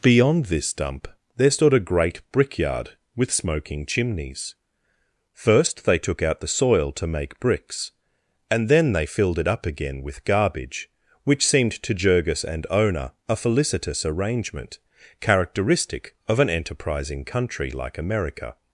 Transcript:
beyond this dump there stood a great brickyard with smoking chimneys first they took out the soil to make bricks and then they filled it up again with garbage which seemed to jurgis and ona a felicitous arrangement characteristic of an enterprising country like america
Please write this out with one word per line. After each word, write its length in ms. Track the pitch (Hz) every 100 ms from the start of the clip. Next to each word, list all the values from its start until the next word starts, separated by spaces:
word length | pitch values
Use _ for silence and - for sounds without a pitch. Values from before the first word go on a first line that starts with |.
beyond 440 | 127 120 131 170
this 280 | 110 80 -
dump 340 | - 71 67 - - _ -
there 140 | 135
stood 240 | - 151
a 40 | 131
great 440 | 90 87 82 - _
brickyard 680 | 131 139 - 73 64 60 _ _
with 160 | 117 123
smoking 540 | - - 76 - 73
chimneys 680 | 71 - 123 95 67 67 - - _ _ _ _ _ _ _
first 540 | _ 117 110 - -
they 140 | - 87
took 240 | - 82
out 180 | 80 76
the 80 | 80
soil 460 | - 127 101 71
to 120 | - 85
make 340 | 78 71 -
bricks 520 | - 98 _ - - _ _ _ _ _ _
and 200 | 113 113
then 240 | 151 156
they 120 | 90 78
filled 320 | - 95 85
it 100 | 80
up 180 | 113 87
again 360 | 71 69 67
with 220 | 69 -
garbage 680 | - 101 98 73 64 - - _ _ _
which 220 | - 143 -
seemed 280 | 143 117 -
to 120 | -
jurgis 520 | 98 95 90 82 73 -
and 200 | 80 -
ona 420 | 95 107 85 64 _ -
a 80 | 110
felicitous 720 | 120 117 147 87 - 80 80
arrangement 720 | 80 101 120 101 69 - - _ _ - _
characteristic 960 | - 98 90 - 101 175 - 73 - _ -
of 100 | 113
an 80 | 135
enterprising 800 | 85 78 - - 73 71 69 67
country 440 | 123 123 - 67
like 280 | 65 64 -
america 580 | 85 110 78 - 60 - _